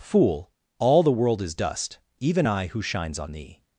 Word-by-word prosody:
'Fool, - - +2 0.3
all 145 +9 +6
the 150 - +5
world 120 -3 +1
is 85 -5 -6
dust; - - -4 0.2
Even 170 +4 +1
I 95 -4 -1
who 110 +4 -6
shines 80 -6 -4
on 75 +1 -9
thee. 75 -3 -16
105 Hz, 190 wpm, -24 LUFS, 80-130 Hz, 0.3 s, all